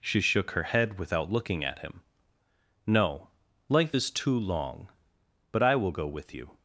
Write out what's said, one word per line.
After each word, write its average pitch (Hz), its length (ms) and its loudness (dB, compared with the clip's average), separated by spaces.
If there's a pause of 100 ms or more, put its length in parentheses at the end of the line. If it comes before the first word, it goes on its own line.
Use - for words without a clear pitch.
She - 160 0
shook - 320 2
her 85 120 -2
head 113 340 0
without 85 340 -2
looking 101 320 -2
at 69 160 -6
him. - 220 -14 (880)
"No, 101 420 2 (400)
life 151 260 2
is - 180 0
too 127 280 0
long. 87 500 -4 (640)
But 110 100 0
I 127 140 6
will 101 160 2
go 80 160 -4
with 73 300 -10
you." 62 180 -12 (120)